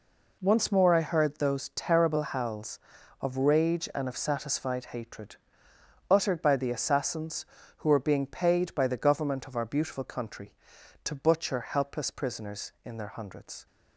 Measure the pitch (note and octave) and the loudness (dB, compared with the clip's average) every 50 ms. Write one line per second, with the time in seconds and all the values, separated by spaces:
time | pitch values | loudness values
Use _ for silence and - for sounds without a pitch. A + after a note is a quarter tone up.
0 | _ _ _ _ _ _ _ _ F#3 F#3 G#3+ A#3 - - G3 G3 F#3 F3+ F3 E3 | _ _ _ _ _ _ _ _ 2 2 2 2 2 2 4 6 6 6 6 4
1 | D#3 - - D#3+ D3+ D3 D3 _ D3 C#3 C#3 C3+ - - _ - - - E3+ E3 | 2 2 2 2 2 2 0 _ 0 0 0 -2 -6 -8 _ -8 0 2 4 4
2 | E3+ D#3+ D3+ D#3 D3 - - C3 B2 A#2 A2 G#2+ G#2+ - - - _ - - - | 4 4 2 -2 -2 -2 -4 -2 -2 -2 -4 -6 -8 -12 -14 -16 _ -20 -20 -20
3 | - - - _ - C3+ B2+ C3 C3+ D3 D3+ D#3 D#3+ E3 E3+ E3 - - - C#3+ | -20 -20 -12 _ -6 -4 0 2 4 4 6 4 4 2 0 -2 -4 -6 -4 -4
4 | C3 B2+ B2 - - D#3 D3 C3+ - C#3 - - - C3 B2+ B2+ - - - A#2+ | -4 -4 -6 -4 -2 -2 -2 -2 -2 -6 -6 -4 -2 -4 -4 -4 -6 -6 -8 -8
5 | A#2 _ - - G#2+ G2+ - _ _ _ _ _ _ - _ _ - _ _ _ | -8 _ -12 -14 -14 -14 -16 _ _ _ _ _ _ -20 _ _ -20 _ _ _
6 | _ _ F#3+ G3+ - G3+ F3+ D#3+ - D3+ C#3+ B2+ C3 A#2+ A#2+ - - - D3 C#3+ | _ _ 2 4 4 0 -2 2 2 2 2 4 0 -2 -2 -4 0 0 0 0
7 | - - - D#3+ D#3 D#3+ - - - _ - - - - _ _ - D#3 D3 C#3 | 0 -2 -6 -6 -8 -6 -8 -10 -12 _ -20 -20 -20 -20 _ _ 2 4 4 4
8 | - D3+ D3 C#3 C#3 - - - F3+ F3 F3 F3 F3+ E3+ - - C3+ B2 B2 A#2+ | 4 2 2 2 0 -4 -4 0 2 2 4 2 0 -2 0 0 0 0 0 2
9 | - D3 D3 - D#3 C#3+ C#3 C3+ - C3 B2+ A#2+ A#2 A2+ - D3 D#3 - - - | 2 2 2 4 0 -2 -2 -4 -6 -4 -4 -4 -4 0 0 -2 -2 -2 -4 -8
10 | B2+ - - C3 A#2 G#2+ - - G2+ G#2 _ _ _ - - - - - - - | -8 -6 -6 -6 -6 -6 -8 -12 -14 -14 _ _ _ -20 -20 -20 -20 -20 -20 -12
11 | _ - D#3 C3+ - D#3+ E3 D#3+ - - C#3 B2 A2+ - - C#3+ C#3 - - D#3 | _ -8 -8 2 2 2 2 2 0 -4 -4 -4 -4 -2 -2 -2 -2 -2 -4 -8
12 | C3+ - _ - - B2 - - A2 G#2 G#2 G2+ - - _ _ _ B2+ A#2 A2+ | -8 -8 _ -4 -4 -4 -4 -6 -8 -8 -8 -8 -10 -14 _ _ _ -12 -10 -8
13 | G#2+ G2+ - - G#2+ F#2+ - G2+ - - - - - _ _ _ _ _ _ | -8 -8 -8 -10 -10 -10 -10 -14 -14 -14 -16 -16 -18 _ _ _ _ _ _